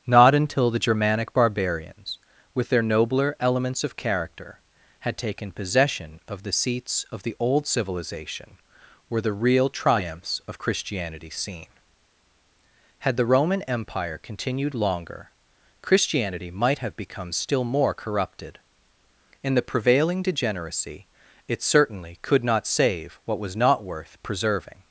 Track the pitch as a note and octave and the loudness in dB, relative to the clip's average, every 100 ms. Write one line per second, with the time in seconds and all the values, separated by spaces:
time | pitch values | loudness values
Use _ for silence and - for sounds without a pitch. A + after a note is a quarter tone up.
0 | - A#2+ B2 D3 D3+ - A#2+ A2+ A#2+ A2 | 8 10 10 8 2 2 2 2 0 2
1 | G#2+ A2 A2+ - A#2 G#2 F#2 E2 E2 - | 2 0 0 2 2 2 -2 -2 -8 -16
2 | - - _ _ _ B2+ A#2+ B2 A2+ A2 | -16 -18 _ _ _ -4 2 2 4 4
3 | A#2 C3 C#3 - B2+ B2+ B2+ C3 C#3+ - | 4 2 0 0 0 0 -2 -4 -6 -4
4 | A#2 F#2+ E2 - D#2+ - _ _ _ _ | -2 -2 -4 -10 -18 -18 _ _ _ _
5 | B2 - A2+ G2 G2+ - F#2 A#2 C#3+ - | -6 -4 -6 -6 -8 -8 0 2 2 0
6 | D#2+ D#2 - G2 G2+ - - B2 - - | -12 -16 -12 -8 -4 -2 -2 -4 -4 -6
7 | - A2+ A#2 - A#2+ C#3+ C#3+ B2+ G2 F2+ | -6 -6 -6 -2 0 0 0 -2 -2 -4
8 | E2 D#2+ D2+ - - - _ _ - _ | -6 -10 -10 -12 -14 -20 _ _ -20 _
9 | _ A2+ G#2+ G2+ A#2+ B2+ C3+ - D3 A2+ | _ -2 -2 0 4 4 2 2 2 2
10 | F2+ E2+ - - - - - G2+ - G2 | 0 -8 -6 -8 -6 -6 -4 -4 -4 -6
11 | E2+ D#2+ D#2+ - - E2+ D#2 _ _ _ | -6 -10 -12 -10 -10 -12 -18 _ _ _
12 | _ _ _ _ _ _ _ _ _ _ | _ _ _ _ _ _ _ _ _ _
13 | C3+ B2 A#2+ C3 D#3+ G3 - A#2+ G#2+ - | -2 0 4 4 4 -2 -2 -6 -4 -6
14 | F2 D#2 - G#2+ - C3 C#3+ C3 G#2 F2 | -6 -8 -12 -8 -6 -4 -4 0 0 -2
15 | E2 - F#2+ _ _ _ _ _ - C3 | -6 -14 -16 _ _ _ _ _ 2 2
16 | - D3 G2+ F2+ F2 F#2 B2 C#3 A2+ - | 4 0 -2 -4 -8 0 0 0 -4 -8
17 | G2 - F2+ E2 - C3+ A#2+ C#3 B2 F2+ | -10 -8 -6 -6 -2 -2 0 2 0 0
18 | - G#2 F#2+ - D#2 - _ _ _ _ | -4 -2 -2 -6 -16 -16 _ _ _ _
19 | _ _ _ _ C3+ C3 - A#2+ A2+ C3 | _ _ _ _ 0 0 0 0 4 4
20 | E3 F#3 F#3 E3 A2+ F#2+ E2 - - D#2 | 2 0 -2 -2 -4 -4 -6 -8 -8 -12
21 | - _ - _ - A#2 - D3+ D3 G2+ | -16 _ -20 _ -8 -4 4 4 4 -2
22 | E2+ E2+ - C#3 A#2+ A2 - - C3 F2 | -12 -14 0 2 2 0 0 0 2 0
23 | D#2 - - G2+ G2+ G2 B2 C3 G2 D#2+ | -8 -12 -6 -4 -4 2 2 2 -2 -10
24 | D#2 - - G2 A2 G2+ - - _ | -10 -14 -8 -2 0 -2 -6 -20 _